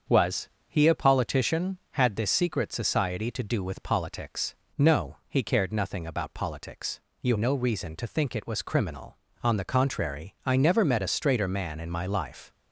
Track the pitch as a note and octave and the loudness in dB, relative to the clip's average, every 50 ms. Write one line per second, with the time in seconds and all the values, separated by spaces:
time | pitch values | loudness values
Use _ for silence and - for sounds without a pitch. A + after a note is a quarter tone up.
0 | _ - A#2+ G#2 F2 F2+ F#2 - - _ _ _ _ _ - D#3 D3 D#3 D#3+ - | _ 4 4 4 4 4 -2 -6 -10 _ _ _ _ _ 2 4 4 4 4 4
1 | - C#3 C3+ C3 A#2+ - - C3+ B2+ - E3 E3 F3+ F#3+ F#3+ - _ _ - - | 4 4 6 6 2 2 0 0 0 2 0 -2 -2 -4 -6 -8 _ _ 0 2
2 | C3 A#2+ G2 G#2 G#2+ - - - B2 - - C#3+ A2 - - - A2+ - - A#2+ | 2 2 2 -2 -2 -2 0 0 0 0 0 -2 -2 -2 -4 -4 -4 0 0 0
3 | G2 F#2 F2+ F2+ A2 B2 - - A2 G2 A#2+ G#2 F#2 F#2 F#2 - _ - A2+ F#2+ | 0 0 -2 -2 -4 -4 -4 -4 -4 -2 -2 -2 0 -2 -6 -6 _ -2 0 0
4 | E2 D#2+ - - D#2 - _ - - - - _ _ _ _ - C#3 D#3+ D#3 G#2 | 0 -4 -8 -10 -12 -10 _ -8 -8 -8 -8 _ _ _ _ 4 4 4 4 4
5 | D2+ C2+ - _ _ _ - C#3 A#2 - - A2 F#2+ F2 G#2+ G#2+ G2 - - F#2 | 0 -4 -10 _ _ _ -2 -2 0 2 0 0 0 0 0 -2 -2 -2 -4 -6
6 | E2 E2 D#2+ F2 D#2+ - _ - G2 E2+ D2+ D2 - - - _ - - - - | -6 -4 -6 -6 -8 -8 _ -6 -4 -4 -4 -8 -12 -14 -14 _ -10 -10 -10 -10
7 | _ _ _ _ - B2 A#2 G2+ A2 B2 C#3+ C3 B2 B2 A2 - - E2 D#2+ - | _ _ _ _ 0 0 2 2 2 0 0 0 0 0 -2 -2 -4 -8 -6 -6
8 | - - - D#3+ D3 C3 - A#2+ - - A2+ - - - - D3 G#2+ E2 C#2+ C2+ | -8 -4 -2 -2 -2 0 -2 -6 -6 -4 -6 -6 -6 0 0 0 0 0 -4 -8
9 | - - - _ _ _ _ _ - A#2+ A2+ G2+ F#2 - - B2+ C3+ C3+ - - | -14 -16 -18 _ _ _ _ _ 0 0 2 2 -2 0 2 2 2 2 0 -2
10 | F2 D2 C#2 D2 E2 F#2+ _ _ _ C3+ B2+ C3 C3+ D#3+ F#3 A3+ G3 D3 B2+ G#2+ | -2 -2 -4 -6 -10 -12 _ _ _ 0 2 4 4 4 4 4 2 2 2 2
11 | F#2+ F2+ - - - D3+ C3 G#2+ G2+ F#2 F#2+ G2 F#2 D#2+ D2+ D#2 E2 E2+ F2 E2+ | 0 -2 -4 -2 0 0 2 2 0 0 0 -2 -2 -4 -6 -6 -4 -4 -2 -2
12 | F2+ F#2+ G2+ F#2+ D2 - - - - - _ _ _ _ | -2 0 0 -2 -2 -4 -10 -18 -20 -20 _ _ _ _